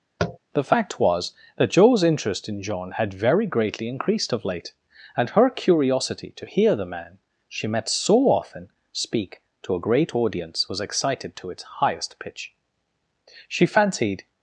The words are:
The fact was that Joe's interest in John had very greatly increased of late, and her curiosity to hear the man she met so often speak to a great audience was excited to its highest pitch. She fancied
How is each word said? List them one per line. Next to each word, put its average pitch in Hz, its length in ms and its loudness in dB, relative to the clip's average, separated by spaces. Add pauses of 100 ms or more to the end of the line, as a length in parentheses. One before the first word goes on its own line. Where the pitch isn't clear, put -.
(520)
The 139 120 0
fact - 340 0
was 87 340 2 (240)
that 131 140 2
Joe's 208 320 6
interest 143 460 0
in 101 140 -8
John 92 300 -6
had 107 200 -2
very 123 340 2
greatly 113 420 -2
increased 135 440 -2
of 117 120 -4
late, 90 280 -6 (440)
and 120 140 0
her 254 200 6
curiosity 131 880 0
to - 100 -14
hear 202 280 2
the 98 120 -4
man 87 320 -12 (300)
she - 180 -8
met 110 220 -2
so 240 400 2
often 90 400 -2 (240)
speak - 480 -6 (220)
to 95 120 -2
a 87 60 -2
great 120 360 0
audience 90 560 -4
was 95 120 -8
excited 104 560 -4
to 92 140 -12
its 85 120 -12
highest - 560 -4
pitch. - 340 -14 (960)
She - 180 2
fancied 156 580 0 (180)